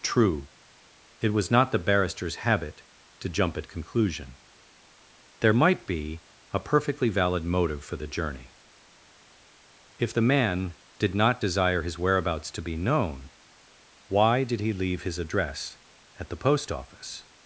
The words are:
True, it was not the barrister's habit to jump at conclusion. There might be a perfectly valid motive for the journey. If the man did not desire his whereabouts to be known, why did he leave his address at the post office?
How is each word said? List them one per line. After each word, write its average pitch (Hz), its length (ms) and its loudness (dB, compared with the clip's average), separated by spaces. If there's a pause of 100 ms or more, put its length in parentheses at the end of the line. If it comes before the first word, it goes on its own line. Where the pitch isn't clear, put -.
True, 85 480 2 (680)
it 107 140 0
was 104 180 0
not 127 200 4
the 110 80 0
barrister's 90 580 0
habit 85 460 -2 (360)
to 95 100 -6
jump 87 280 0
at 78 100 -8
conclusion. 82 680 -4 (1040)
There 110 140 4
might 156 320 2
be 78 380 -6 (300)
a 98 60 0
perfectly 143 500 0
valid 90 360 0
motive 85 380 0
for - 120 -8
the 76 120 -8
journey. 73 460 -8 (1400)
If 120 160 -2
the 117 100 0
man 104 520 2 (240)
did 98 180 0
not 113 260 4
desire 90 440 2
his 80 140 -6
whereabouts 90 540 0
to 92 100 -8
be 82 140 -6
known, 82 540 -2 (760)
why 113 360 4
did 120 160 -2
he 107 140 0
leave 92 300 -2
his 87 160 -4
address 80 600 -4 (400)
at - 120 -10
the 90 60 -6
post 139 360 0
office? - 540 -12 (180)